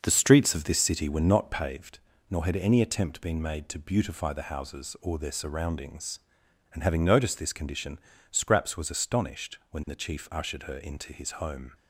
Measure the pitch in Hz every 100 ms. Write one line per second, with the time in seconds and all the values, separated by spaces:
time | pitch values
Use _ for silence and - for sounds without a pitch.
0 | - - - 143 - 80 76 85 - 80
1 | 76 76 85 101 - - 73 67 - -
2 | _ _ _ 90 85 92 98 120 110 -
3 | 85 - 85 80 80 78 73 78 73 98
4 | - - 78 73 - 71 69 69 65 -
5 | 87 80 73 - 76 78 85 78 71 78
6 | - - _ _ _ _ _ 76 85 82
7 | 85 120 123 - 76 - 73 71 - 73
8 | _ - _ - - 107 - - 82 -
9 | - 120 78 - - - _ 78 73 69
10 | - 76 - 80 - 71 - 67 71 71
11 | - 73 73 - 80 67 64 -